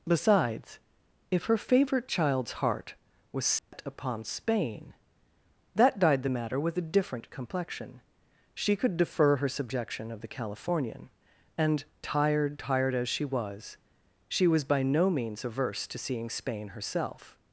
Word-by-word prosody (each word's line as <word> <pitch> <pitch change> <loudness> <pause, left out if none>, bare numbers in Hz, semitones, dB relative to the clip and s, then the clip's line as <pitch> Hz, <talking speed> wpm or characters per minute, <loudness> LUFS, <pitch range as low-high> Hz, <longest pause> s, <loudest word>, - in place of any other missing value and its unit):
Besides, 170 - +3 0.5
if 180 -2 +1
her 225 0 +4
favorite 260 +2 +3
child's 140 - +1
heart - - -2 0.4
was - - -2
set - - +1
upon 125 -4 -5
Spain, 175 - -2 0.8
that 235 -1 +6
dyed 150 -8 +5
the 135 - 0
matter 125 0 -2
with 165 +3 -1
a 175 -2 -1
different 160 -9 0
complexion; 165 +8 -7 0.5
she 205 0 +2
could 195 -4 +1
defer 155 -4 +4
her 140 0 0
subjection 120 -4 -4
of 115 -2 -9
the - - -10
Californian, 120 +4 -4 0.5
and, 155 -2 +2 0.2
tired 150 0 +1
tired 130 -2 +1
as 125 -1 0
she 150 - 0
was, 110 -7 -5 0.5
she 185 - +4
was 160 -3 +4
by 140 0 +2
no 155 +8 +4
means 115 - -2
averse 125 +1 -2
to - - -8
seeing 115 -3 -4
Spain 105 -2 -5
herself. - - -5
140 Hz, 145 wpm, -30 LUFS, 120-175 Hz, 0.8 s, that